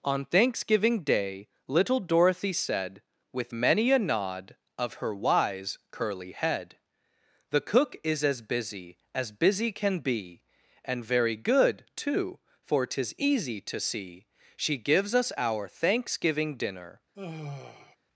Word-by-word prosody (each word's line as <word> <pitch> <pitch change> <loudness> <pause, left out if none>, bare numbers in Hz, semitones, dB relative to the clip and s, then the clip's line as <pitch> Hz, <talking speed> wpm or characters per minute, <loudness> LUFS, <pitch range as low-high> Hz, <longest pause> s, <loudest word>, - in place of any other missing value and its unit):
On 140 0 -1
Thanksgiving 220 - +3
Day 100 -7 0 0.2
little 190 - +3
Dorothy 180 +1 +3
said, 95 - -2 0.3
With 125 -1 -5
many 125 - +3
a 270 - +7
nod 95 - -3 0.2
of 120 -2 -3
her 105 - -4
wise, 95 0 +1
curly 90 -3 -5
head, - - -3 0.7
"The 145 - +2
cook 250 +8 +3
is 155 -2 -1
as 140 -5 +1
busy 105 -6 -5 0.2
as 130 -4 -2
busy 205 - +2
can 195 -4 -1
be, 105 -10 -4 0.4
And 125 -1 -3
very 115 -1 +2
good, 250 - +3
too, 370 +5 -2 0.2
for - - +1
'tis - - -4
easy 240 - 0
to - - -5
see 95 -3 -4 0.3
She 150 -2 0
gives 190 - +2
us 250 0 +3
our 110 -4 -1
Thanksgiving 155 - 0
Dinner." 90 -2 -7
135 Hz, 130 wpm, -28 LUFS, -, 0.7 s, a